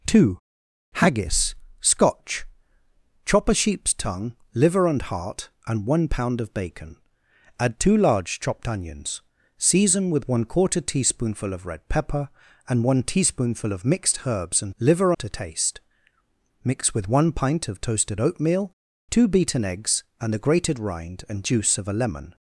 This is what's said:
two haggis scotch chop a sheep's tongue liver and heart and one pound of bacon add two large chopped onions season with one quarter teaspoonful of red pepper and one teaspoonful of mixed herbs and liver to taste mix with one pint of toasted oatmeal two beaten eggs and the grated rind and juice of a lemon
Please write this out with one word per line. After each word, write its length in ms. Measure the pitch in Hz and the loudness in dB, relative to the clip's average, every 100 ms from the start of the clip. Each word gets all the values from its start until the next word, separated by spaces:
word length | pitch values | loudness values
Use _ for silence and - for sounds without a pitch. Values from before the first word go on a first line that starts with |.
two 320 | - 220 123 90 _ _ _ _ _ | 6 6 6 2 _ _ _ _ _
haggis 600 | - 196 117 90 - - - - - | 0 2 2 -2 0 -2 -6 -20 -4
scotch 680 | - - 175 - - - - - _ _ _ _ _ _ | -2 4 2 2 -10 -10 -10 -18 _ _ _ _ _ _
chop 240 | - 202 - | 2 2 4
a 40 | |
sheep's 400 | 214 - 180 - | 2 0 0 -4
tongue 420 | - - 92 113 - - | -4 -4 -6 -8 -10 -8
liver 340 | 117 160 190 175 | 2 4 4 2
and 140 | 139 | 0
heart 480 | - 92 87 - - _ - | -2 -6 -8 -12 -16 _ -4
and 200 | 113 101 | -4 0
one 200 | 160 160 | 0 2
pound 340 | - 123 120 | 0 0 -4
of 120 | 110 | -4
bacon 440 | 110 87 - 80 - _ _ _ _ _ - | -6 -8 -10 -18 -18 _ _ _ _ _ -4
add 200 | 120 - | -4 2
two 160 | 185 | 4
large 440 | 214 180 104 87 - | 6 4 2 -2 -6
chopped 280 | - - 127 | -6 -4 -4
onions 540 | 107 85 73 73 - _ _ _ _ | -6 -6 -10 -10 -10 _ _ _ _
season 520 | - 180 202 196 185 | 2 4 4 2 2
with 180 | 151 - | 0 0
one 180 | 120 | 0
quarter 360 | 113 170 185 170 | 2 0 2 0
teaspoonful 720 | - 143 117 - 113 101 104 | -2 -2 -2 -2 -4 -4 -6
of 120 | 92 | -8
red 220 | 92 82 _ | -8 -12 _
pepper 420 | 151 - 147 139 _ - _ - | -2 0 -4 -4 _ -20 _ 0
and 160 | 123 | 2
one 200 | 120 135 | 4 2
teaspoonful 680 | 120 190 180 - 120 113 110 | 2 2 0 0 -2 -2 -4
of 140 | 98 | -2
mixed 400 | 120 185 - - 131 | 0 2 0 -2 -2
herbs 340 | 104 87 - | -2 -2 -2
and 140 | 101 - | -4 0
liver 340 | 120 170 190 170 | 2 4 2 0
to 100 | 104 | -4
taste 520 | - 87 - - - _ _ _ _ _ _ _ _ | -8 -8 -4 -6 -6 _ _ _ _ _ _ _ _
mix 300 | 123 131 - | -4 -2 -2
with 140 | 120 95 | -4 0
one 240 | 131 165 | 2 2
pint 360 | - 131 160 - | 2 -2 -2 -4
of 120 | 95 | -6
toasted 400 | - 110 - 104 | -4 -2 -2 0
oatmeal 520 | 135 - 151 185 196 _ _ _ _ | -2 0 0 0 -4 _ _ _ _
two 180 | 226 240 | 4 4
beaten 360 | 185 170 127 | 4 2 0
eggs 400 | 98 92 110 - _ _ | -4 -4 -4 -4 _ _
and 120 | 113 | -4
the 60 | 107 | 0
grated 420 | 139 170 175 131 | 2 2 0 -4
rind 440 | 104 85 85 90 - | -4 -6 -10 -14 -10
and 160 | 98 | -8
juice 340 | - 117 101 - | 0 0 0 -2
of 100 | 98 | -2
a 60 | |
lemon 420 | 104 123 73 73 _ _ | -2 -2 -4 -12 _ _